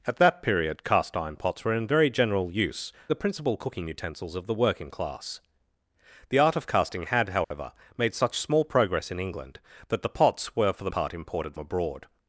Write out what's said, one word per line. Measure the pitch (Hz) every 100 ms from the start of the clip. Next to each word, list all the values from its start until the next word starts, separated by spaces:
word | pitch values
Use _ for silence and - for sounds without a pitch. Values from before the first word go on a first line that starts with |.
| -
At | 120
that | 175 180
period | - 92 78 78
cast | - 98 -
iron | 90 78
pots | 76 92 -
were | 110
in | 113 113
very | 151 151
general | 117 117 101 90
use, | 95 87 - - - -
the |
principal | 151 202 190 143
cooking | 107 131 95 82
utensils | 76 92 - 87
of | 87 92
the |
working | 110 117 - 73
class. | - 80 65 - - _ _ _ _ _ _ _ - -
The | 131
art | 151 160
of | -
casting | 101 85 92
had, | 82 123 98
however, | 95 82 73 64 _ - -
made | 117
such | - 123 -
small | - 151
progress | 151 131 104 85 -
in | 90
England | 92 87 67 - _ - -
that | -
the | -
pots | - 147 - - -
were | 104
for | 92
the | 95
part | 85 73
imported | 87 80 87 76 73
abroad. | 76 90 82 67 - _